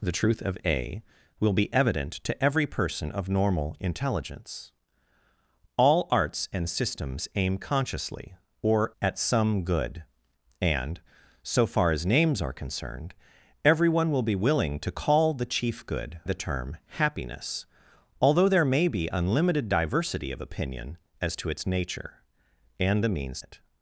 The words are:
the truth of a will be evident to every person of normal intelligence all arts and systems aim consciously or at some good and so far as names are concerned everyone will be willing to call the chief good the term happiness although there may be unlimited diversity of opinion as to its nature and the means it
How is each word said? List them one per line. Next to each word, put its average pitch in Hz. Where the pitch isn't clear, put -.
the 92
truth 110
of 95
a 73
will 107
be 104
evident 117
to -
every 143
person -
of 98
normal 95
intelligence 87
all 147
arts 87
and 87
systems 73
aim 95
consciously -
or 110
at 98
some 110
good 82
and 78
so 120
far 90
as 78
names 135
are 67
concerned 67
everyone 165
will 139
be 107
willing 95
to -
call 156
the 127
chief -
good 71
the 95
term 69
happiness -
although 156
there 180
may 139
be 98
unlimited 127
diversity 85
of 65
opinion 67
as 85
to -
its -
nature -
and 101
the 113
means 69
it -